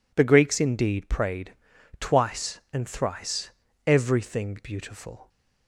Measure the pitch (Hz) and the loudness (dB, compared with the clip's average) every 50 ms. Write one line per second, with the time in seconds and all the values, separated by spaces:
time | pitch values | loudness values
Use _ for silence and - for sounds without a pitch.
0 | _ _ _ - 139 123 143 143 151 147 - - 156 135 120 110 120 107 101 98 | _ _ _ 2 6 8 8 6 6 4 0 -2 0 -2 0 0 0 -2 -2 -4
1 | - _ - - 113 95 92 92 95 - - _ _ _ _ - _ _ - _ | -4 _ -4 -2 -2 -4 -4 -8 -10 -14 -18 _ _ _ _ -20 _ _ -14 _
2 | - - 147 135 117 104 - - - - - - _ _ - 135 120 - - - | -2 2 4 4 4 2 -4 -10 -10 -10 -12 -14 _ _ -8 -8 -8 -8 -4 -4
3 | 135 101 90 - - - - - - - _ _ _ _ _ _ _ 156 147 139 | -4 -4 -4 -8 -10 -8 -8 -8 -8 -10 _ _ _ _ _ _ _ 4 4 4
4 | 120 120 127 120 113 - - 117 104 101 101 101 - - 104 95 - - 107 - | 4 2 0 0 0 -4 -6 -6 -6 -6 -10 -12 -12 -10 -10 -10 -10 -12 -18 -16
5 | - - 113 - - _ _ _ _ _ _ _ _ | -16 -16 -18 -18 -20 _ _ _ _ _ _ _ _